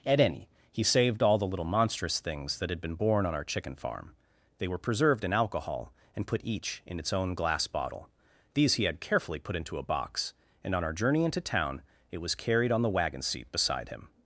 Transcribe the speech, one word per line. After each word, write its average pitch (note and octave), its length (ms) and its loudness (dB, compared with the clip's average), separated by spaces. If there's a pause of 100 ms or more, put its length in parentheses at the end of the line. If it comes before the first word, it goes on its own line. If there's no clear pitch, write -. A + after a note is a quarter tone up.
At C#3 140 4
any F#2 280 2 (260)
he A2+ 100 0
saved B2 380 4
all G#2+ 160 8
the G2+ 100 2
little F2+ 180 -2
monstrous G2 560 0
things D2 380 -6
that F2 100 -2
had E2 120 -2
been E2 140 -4
born G#2+ 300 4
on E2 100 0
our D2 80 -4
chicken C2+ 320 -6
farm. A1 400 -8 (420)
They F#2 120 -2
were F2+ 80 -2
preserved A#2+ 480 2
in F#2 80 2
alcohol D#2+ 580 0 (240)
and G#2 120 -4
put - 160 -2
each - 420 -6
in F2+ 120 -8
its D#2+ 140 -4
own F#2 240 0
glass D#2+ 320 0
bottle. C2 420 -6 (440)
These C#3+ 220 4
he A2 100 0
had D#2+ 160 -2
carefully E2+ 380 0
put - 160 -4
into D#2+ 220 -4
a C#2 60 -6
box - 500 -4 (300)
and F#2+ 100 -2
on F2+ 100 2
our D#2+ 100 -2
journey C3 300 2
into E3 180 -2
town D2 400 -2 (280)
it F2 100 -8
was E2 160 -4
carried A#2 360 2
on A2+ 100 2
the A#2 80 2
wagon D#2+ 320 0
seat - 300 -6
beside C2 380 -2
him. G#1+ 220 -12 (140)